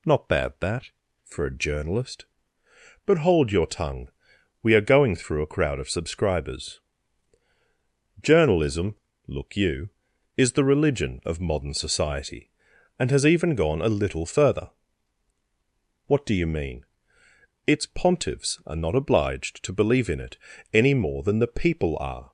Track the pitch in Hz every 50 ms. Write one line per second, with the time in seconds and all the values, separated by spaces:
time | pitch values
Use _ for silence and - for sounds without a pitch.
0 | _ 156 147 - - _ 87 69 64 - - _ 82 92 113 127 - - _ _
1 | _ _ _ _ _ - - - 76 67 65 64 - 76 73 73 73 80 92 117
2 | 131 - - - - _ _ _ _ _ _ _ _ _ _ _ - - _ _
3 | _ - 202 165 151 180 180 165 139 104 101 90 80 - - - 85 71 69 64
4 | 62 - _ _ _ _ _ _ _ _ _ _ - 113 110 107 104 - 131 143
5 | 143 120 87 - - - 80 76 76 - - 98 85 73 71 67 69 - - 87
6 | 82 - - - 110 101 92 85 71 - - - - - - _ _ _ _ _
7 | _ _ _ _ _ _ _ _ _ _ _ _ _ _ _ _ _ _ _ _
8 | _ _ _ - - 135 151 170 160 135 95 82 76 71 67 82 87 104 107 _
9 | _ _ _ _ _ - 69 67 65 _ - 104 101 87 71 65 80 104 _ _
10 | _ _ _ _ _ _ _ - 131 123 - 151 139 135 139 143 156 151 131 98
11 | 76 65 62 - _ - 85 82 90 82 78 76 67 71 71 - - 73 - -
12 | 85 73 71 69 - - - - - _ _ _ _ _ _ _ _ _ _ -
13 | 131 123 139 143 139 151 170 165 175 175 151 101 80 78 78 80 78 113 107 101
14 | 104 92 - 80 82 - - 147 147 - - - - - _ _ _ _ _ _
15 | _ _ _ _ _ _ _ _ _ _ _ _ _ _ _ _ _ _ _ _
16 | _ _ 143 139 - - 110 90 85 80 80 76 71 67 60 64 - _ _ _
17 | _ _ _ _ _ _ _ _ _ _ _ _ _ - 151 - - _ _ -
18 | - 180 185 180 - - 58 55 - - - - _ - 73 80 82 80 92 135
19 | 147 - - 87 71 67 67 65 - - _ - - - 92 - 104 107 123 131
20 | 117 - 78 67 62 - - _ - - - - - _ - 110 120 139 143 131
21 | 98 73 69 69 69 101 101 110 117 117 _ - - 170 160 - 101 85 76 -
22 | 65 67 64 62 60 -